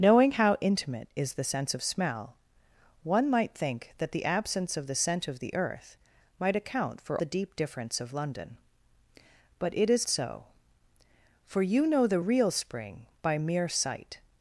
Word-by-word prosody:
Knowing 235 +7 +9
how 215 -6 +5
intimate 155 - 0
is 135 -2 -2
the 135 - -4
sense 135 0 -1
of 125 - -8
smell, 155 - -2 0.7
one 210 - +3
might 235 -4 +2
think 130 -7 -5
that 160 - -3
the 165 - -4
absence 180 +1 0
of 150 -3 -6
the 135 - -5
scent 170 +5 +1
of 145 -4 -6
the - - -9
earth - - -4 0.4
might 190 +2 +1
account 235 +4 -3
for - - -4
the 170 - 0
deep 185 +4 -5
difference 130 -7 -3
of 120 +1 -9
London. 140 -5 -7 1.0
But 175 -1 -2
it 215 +2 +3
is 240 0 +4
so; - - -1 1.0
for 195 -1 +1
you 255 +11 +3
know 280 -6 +5
the 190 -5 +2
real 220 +3 +3
spring 115 -4 -5 0.2
by 160 -2 +1
mere 170 +3 -1
sight. - - -2
175 Hz, 170 wpm, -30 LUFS, 140-210 Hz, 1.0 s, Knowing